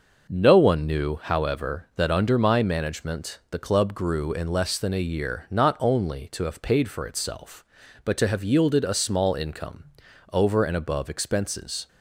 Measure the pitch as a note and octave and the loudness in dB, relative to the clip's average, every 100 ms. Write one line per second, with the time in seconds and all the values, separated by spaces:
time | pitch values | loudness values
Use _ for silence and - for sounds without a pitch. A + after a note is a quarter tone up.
0 | _ _ _ F#2 A2 F#3+ C3 D#2+ D2+ D#2 | _ _ _ 4 8 8 8 4 2 0
1 | D2 D2+ - E2 D2 C#2 C2+ D2+ - - | 0 -4 -2 0 0 -2 -6 -8 -8 -2
2 | D#2+ E2 G#2+ B2 G#2+ A#2 G#2+ E2 D#2 - | 0 2 2 4 4 4 2 0 -4 -6
3 | E2 D#2+ - - _ F2 - G2+ G2+ G2+ | -8 -8 -8 -16 _ -10 0 2 2 -2
4 | F2+ D#2+ D2+ E2 E2+ F2+ F2+ - G2+ F#2+ | -2 -2 -2 -4 -2 -2 -2 -4 -2 -2
5 | F2 D#2 C#2 B1 - F#2+ C#3+ - A#2 B2+ | -2 -4 -6 -8 -4 0 0 2 0 2
6 | F2+ C2+ C#2 - E2 - - C3 A#2 - | -2 -6 -12 -6 -6 -6 0 0 0 -6
7 | C#2+ - - - - - _ _ - - | -8 -8 -8 -10 -16 -20 _ _ -20 -8
8 | - G2+ G#2+ G2+ F#2+ D3 D#3 C#3 F#2 G2+ | -4 0 0 0 2 2 4 2 0 -2
9 | - F#2 F#2+ D2+ D#2 - - - - - | -2 0 0 0 -6 -8 -12 -12 -20 -20
10 | - - - F#2 G2+ G#2+ E2 F2 D#2 C#2+ | -20 -20 -4 2 2 2 0 -2 -2 -4
11 | C2+ D2+ - G2+ G2+ - - - - _ | -4 -8 -2 -2 -2 -8 -8 -10 -12 _